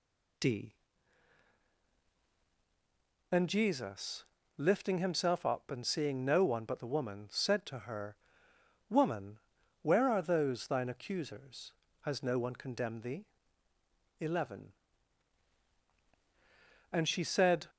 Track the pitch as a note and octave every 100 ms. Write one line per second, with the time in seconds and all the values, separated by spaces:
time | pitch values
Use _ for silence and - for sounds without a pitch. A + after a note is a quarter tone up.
0 | _ _ _ _ C#3 G#2 G#2+ _ _ _
1 | _ _ _ _ _ _ _ _ _ _
2 | _ _ _ _ _ _ _ _ _ _
3 | _ _ _ F3+ F3 G3+ A3 C3+ G2 G2
4 | - - - _ _ - D3 G3 - F#3
5 | F#3 - F3+ F3 B2 A#2 - B2 A#2+ -
6 | D3 C3 C3 D#3+ F#3 A#2 A2 B2+ A#2+ D3+
7 | A#2 G2+ G#2 - - G3+ - B2 A2+ G#2+
8 | G#2 - _ _ _ _ _ _ _ A#3
9 | A#3+ G#2+ G2 G#2+ _ _ _ _ D3+ F#3+
10 | C4 G#3+ E3+ E3 C#3+ A#2+ - C3+ B2 B2
11 | - F#3+ C3+ G#2+ C3+ - - _ _ _
12 | - C#3 B2+ B2+ B2 B2 C3+ A#2+ A#2 A2+
13 | A#2+ D#3 - _ _ _ _ _ _ _
14 | _ _ D#3+ E3+ B2+ G#2+ G2+ _ _ _
15 | _ _ _ _ _ _ _ _ _ _
16 | _ _ _ _ _ _ - - _ F3
17 | D#3+ - D#3+ - F3+ E3+ -